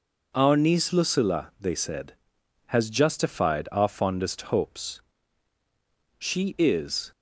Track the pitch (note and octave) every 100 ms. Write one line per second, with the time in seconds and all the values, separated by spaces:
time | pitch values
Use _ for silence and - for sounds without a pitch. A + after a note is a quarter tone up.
0 | _ _ _ C3 C#3 D3 D#3 E3+ - F3+
1 | E3+ - G#2 D#2+ - _ F#2+ E2 - D2+
2 | C#2 _ _ _ _ _ _ A#2+ A2 A2
3 | D#3 - D3+ - F2 D2+ D#2 G2+ G#2 -
4 | G2 F#2 F#2 - - G#2+ D#2+ - - -
5 | _ _ _ _ _ _ _ _ _ _
6 | _ _ - F3+ F#3+ - D#3 F2 C#2+ -
7 | - _